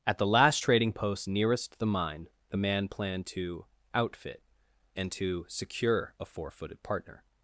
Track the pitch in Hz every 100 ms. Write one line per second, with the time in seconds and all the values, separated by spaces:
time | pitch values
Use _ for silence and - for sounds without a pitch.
0 | - 101 101 113 147 - - 117 113 -
1 | 104 98 - 101 110 123 - - 110 98
2 | 80 78 82 _ _ 98 98 98 98 -
3 | 98 92 92 - 90 87 - _ _ -
4 | 117 - - - _ _ _ _ _ -
5 | 95 - 95 90 - - - - 117 107
6 | - _ 90 - 73 - 80 85 - 98
7 | - - _ _